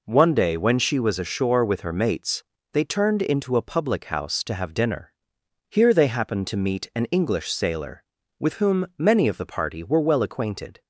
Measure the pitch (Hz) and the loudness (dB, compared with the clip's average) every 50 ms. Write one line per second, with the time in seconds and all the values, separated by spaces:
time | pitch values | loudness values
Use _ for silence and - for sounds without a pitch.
0 | _ - 110 135 160 170 151 117 95 85 82 82 87 113 123 127 - - 151 135 | _ 2 4 4 4 6 4 2 2 2 0 0 2 2 2 2 0 -2 -2 0
1 | 117 110 92 92 90 - - - 135 120 123 123 120 101 101 - - 87 82 90 | 0 0 -2 -2 -6 -6 -4 -2 0 2 2 2 2 2 -2 -2 -2 -4 -2 0
2 | 110 117 87 - _ - - - _ _ _ _ _ _ - 147 156 _ - 202 | 0 0 0 -2 _ -8 -8 -8 _ _ _ _ _ _ -2 -2 -2 _ -2 0
3 | 202 214 214 202 190 - 143 139 - 127 127 117 - - - 170 156 139 104 85 | 0 2 2 0 0 0 -2 -2 0 0 0 0 0 0 -4 -2 0 0 -2 -4
4 | - - 80 76 73 76 - - - - 107 92 92 85 80 113 117 117 101 73 | -4 -6 -6 -6 -4 -4 -6 -8 -4 -6 -4 -4 -4 -4 -2 -2 -2 -2 -2 -6
5 | - _ _ _ _ _ _ _ _ _ _ _ _ _ - 202 226 240 220 175 | -10 _ _ _ _ _ _ _ _ _ _ _ _ _ 2 4 6 6 6 6
6 | 147 127 113 120 110 - 113 98 95 - - 101 95 98 95 95 - - _ 117 | 4 4 2 -4 -4 -2 -2 -4 -2 -2 -2 -2 0 -2 -2 -4 -8 -6 _ -4
7 | 117 - - 185 175 131 98 82 - - - - 104 87 82 80 73 69 - - | -2 0 0 0 2 2 0 -2 -2 -6 -4 -2 -2 -2 -2 -4 -6 -8 -12 -16
8 | _ _ _ _ _ _ _ _ 135 156 - - 208 202 190 185 185 - _ - | _ _ _ _ _ _ _ _ -4 -4 0 0 0 2 2 0 -2 -4 _ 0
9 | 156 196 233 220 156 110 90 - 92 - - - 80 76 - 82 85 101 143 165 | 2 2 4 4 2 2 0 -2 -8 -8 -4 -4 -4 -4 -4 -8 -4 0 0 0
10 | 147 156 151 131 110 98 - - 117 107 98 - - - - - _ | 2 2 2 2 0 -2 -2 -4 -4 -4 -4 -6 -10 -14 -14 -20 _